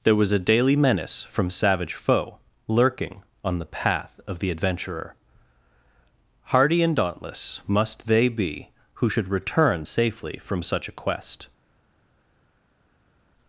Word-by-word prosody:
There 110 - +6
was 105 -1 +3
a 100 - +3
daily 120 +8 +4
menace 130 - +2
from 90 - -1
savage 90 -2 +2
foe - - 0 0.3
lurking 115 -3 +1 0.2
on 90 -3 -2
the 85 - -7
path - - -2
of 95 -3 -7
the 95 - -1
adventurer. 90 +1 -4 1.3
Hardy 150 +7 +4
and 165 -2 +2
dauntless 90 -8 -2
must 110 +2 0
they 110 +2 +5
be 105 -10 -4 0.2
who - - 0
should - - -1
return 95 - +1
safely 115 +6 -2
from 90 -4 -4
such 90 - -2
a - - -16
quest. - - -5
105 Hz, 130 wpm, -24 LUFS, 90-120 Hz, 1.3 s, There